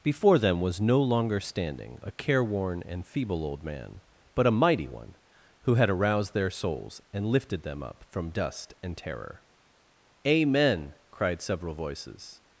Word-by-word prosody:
Before 160 +5 +6
them 90 -6 +3
was 90 +2 -2
no 125 +6 +5
longer 115 -5 +2
standing 75 -11 -6
a - - -10
careworn 100 -10 0
and 90 +1 -9
feeble 100 - -3
old 70 0 -6
man, 75 -4 -11 0.3
but 125 -1 +4
a - - +6
mighty 155 +9 +4
one, - - -15 0.5
who 125 - +4
had 115 -3 +6
aroused 105 +1 +1
their 95 -3 +1
souls 95 - -5
and 100 0 -3
lifted 115 -6 0
them 70 -1 -8
up 65 - -14
from 85 -1 -6
dust - - -5
and 90 -3 -8
terror. - - -10 0.8
Amen!" 140 - +4 0.2
cried 90 -2 -2
several 85 -4 -4
voices. 75 -3 -10
100 Hz, 155 wpm, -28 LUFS, 85-125 Hz, 0.8 s, Before